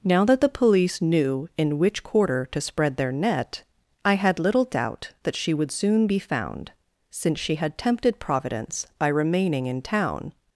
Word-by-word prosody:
Now 185 +1 +4
that 260 +3 +5
the 285 - +5
police 195 -9 +3
knew 150 -4 +1
in 150 -2 0
which 185 +6 +1
quarter 155 - +1
to 150 - -4
spread 150 -2 -1
their 130 -2 -1
net, 200 - -2 0.4
I 200 0 +5
had 190 -3 +2
little 210 +9 +3
doubt 250 - -5
that - - -3
she 165 - -1
would 155 -2 -2
soon 215 +7 +2
be 200 -1 +1
found, 195 - -5 0.4
since 165 -5 -2
she 160 - -1
had 155 -1 -4
tempted 240 -1 0
providence 130 0 -4
by 150 - +1
remaining 150 -2 0
in 125 0 -5
town. 210 +9 -3
165 Hz, 175 wpm, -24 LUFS, 145-205 Hz, 0.4 s, that